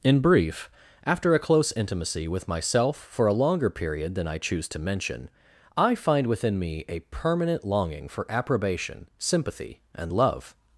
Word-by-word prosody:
In 135 +1 +7
brief, 130 - +4 0.4
after 175 +2 +3
a 155 - +6
close 155 -1 +4
intimacy 90 -7 -3
with 90 +3 -5
myself 120 - +1
for - - 0
a 100 - +5
longer 145 - +2
period 80 +2 -5
than 90 -3 -3
I 80 0 -5
choose 80 0 -3
to - - -7
mention, 90 -7 -4 0.5
I 230 +3 +5
find 145 - +2
within 115 -3 0
me 80 -3 -6
a 85 -1 -6
permanent 170 0 0
longing 95 -8 -2
for - - -8
approbation, 95 -4 -2
sympathy, - - -2
and - - -8
love. - - +1
100 Hz, 160 wpm, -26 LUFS, -, 0.5 s, In